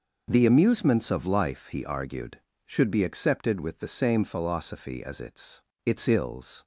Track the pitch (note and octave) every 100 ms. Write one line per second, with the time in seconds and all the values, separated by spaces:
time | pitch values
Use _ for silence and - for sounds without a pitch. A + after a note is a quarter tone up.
0 | _ _ - B2 A#2 B2+ G#3 A#3+ D3+ A#2
1 | - E2+ E2 G2+ D#2+ C2 - C#2+ C2+ C#2
2 | C2+ C2+ A#1 - _ _ _ - A#2+ G#2
3 | F2+ - D#3 C3+ A#2+ G2 D#2+ - D#2 -
4 | B2 A2+ G2 F#2 E2+ E2+ - D#2 - B1+
5 | C2 C#2+ A#1+ - - - _ _ - A2+
6 | - A2 B1+ B1 - -